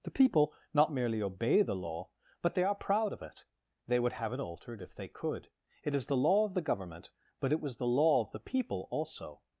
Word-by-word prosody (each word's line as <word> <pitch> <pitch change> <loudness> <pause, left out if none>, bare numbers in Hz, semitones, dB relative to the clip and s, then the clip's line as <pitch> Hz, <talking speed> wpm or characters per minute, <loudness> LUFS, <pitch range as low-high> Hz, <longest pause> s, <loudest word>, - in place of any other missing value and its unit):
"The - - -6
people 155 - +5 0.2
not 150 +1 +5
merely 120 -5 0
obey 100 - +2
the 195 - 0
law, 85 -3 -6 0.3
but 175 - 0
they 180 - +3
are 200 +2 +2
proud 205 +1 0
of - - -10
it; - - -12 0.4
they 125 +1 +2
would 120 0 +1
have 130 - -3
it 130 - -4
altered 105 0 -7
if 90 - -12
they - - -7
could. - - -5 0.3
It 150 - -2
is 140 -2 0
the 140 -3 +1
law 190 +11 +5
of 205 -2 -7
the 185 - +2
government, 90 - -4 0.3
but 135 - 0
it 155 - +2
was 140 -5 -4
the 125 - -3
law 130 +1 +4
of - - -18
the - - -7
people 260 -2 -3
also.... - - -1
140 Hz, 230 wpm, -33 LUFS, 115-175 Hz, 0.4 s, people